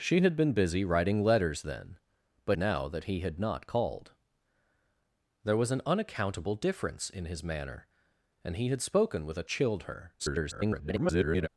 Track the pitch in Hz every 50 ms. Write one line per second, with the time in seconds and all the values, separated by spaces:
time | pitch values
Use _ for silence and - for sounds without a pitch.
0 | - - 165 - 180 185 165 151 156 151 117 101 95 85 82 92 98 90 85 85
1 | 87 98 104 107 101 110 113 110 90 80 76 - - 78 65 53 50 87 90 _
2 | _ _ _ _ _ _ _ _ _ - 98 90 92 107 95 71 69 85 80 80
3 | 78 - 98 87 90 90 78 85 104 110 87 - - - - 120 110 76 58 -
4 | - - _ _ _ _ _ _ _ _ _ _ _ _ _ _ _ _ _ _
5 | _ _ _ _ _ _ _ _ _ 107 107 110 120 110 131 131 - - 175 214
6 | - - - - 104 98 98 92 78 98 107 104 - 185 190 - - 92 - 87
7 | - - - 95 85 82 90 80 85 85 80 76 69 65 62 - - _ _ _
8 | _ _ _ _ _ _ _ _ _ - 90 104 123 123 135 131 - - - 196
9 | 220 - - 87 76 76 80 90 82 - - - 143 117 107 87 - - 58 -
10 | - - _ _ - 73 71 82 76 71 - - 101 107 104 - 69 76 92 107
11 | 156 180 - 87 - 76 82 92 82 - _